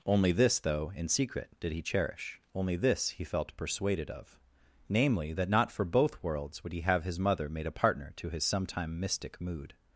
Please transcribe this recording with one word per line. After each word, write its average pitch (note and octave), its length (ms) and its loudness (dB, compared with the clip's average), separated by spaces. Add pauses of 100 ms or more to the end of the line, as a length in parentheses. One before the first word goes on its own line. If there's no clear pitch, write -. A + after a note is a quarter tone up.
Only G2 260 6
this, A2+ 280 4
though D2+ 360 -2
in E2+ 120 -4
secret, - 420 -2 (100)
did E2+ 120 -4
he E2 100 -4
cherish; - 600 -4 (140)
only F#2 200 0
this, G#2 340 0
he - 140 -8
felt D#2+ 320 -4
persuaded E2 540 -2
of; - 300 -12 (480)
namely, G2+ 460 2
that F2+ 160 0
not A2 240 4
for G#2 120 0
both B2+ 380 2
worlds D2+ 420 -4
would E2+ 100 -6
he E2+ 80 -4
have F2 240 4
his F2+ 140 -2
mother F#2 300 2
made D#2+ 180 -4
a D#2+ 40 -2
partner D2 460 0
to E2+ 120 -6
his D#2 160 -4
sometime F2 560 -2
mystic - 400 -6
mood. E2 340 -6 (200)